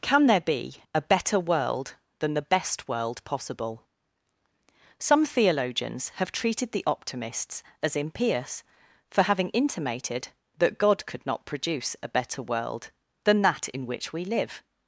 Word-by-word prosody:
Can 285 +1 +6
there 220 -8 +7
be 160 - -2 0.2
a 155 - +4
better 190 +5 +4
world 170 -6 0 0.2
than 155 -1 0
the 150 - +1
best 185 +6 +1
world 115 +1 -3
possible? 115 -4 -6 1.1
Some 305 +1 +5
theologians 145 - +1
have 185 -1 -2
treated 230 +1 -1
the 205 - -2
Optimists 120 -2 -3 0.2
as 155 -2 +1
impious, 155 +11 -1 0.5
for - - +6
having 190 -3 +3
intimated 135 - -1 0.3
that 175 - +3
God 205 -1 +4
could - - -10
not - - -3
produce 145 -2 -3
a - - -8
better 125 +2 -1
world, 115 -1 -4 0.3
than 210 -1 +6
that 175 -7 +4
in 130 0 -7
which 125 +4 -5
we 170 +2 -4
live. 225 +5 -2
160 Hz, 145 wpm, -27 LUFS, 125-205 Hz, 1.1 s, there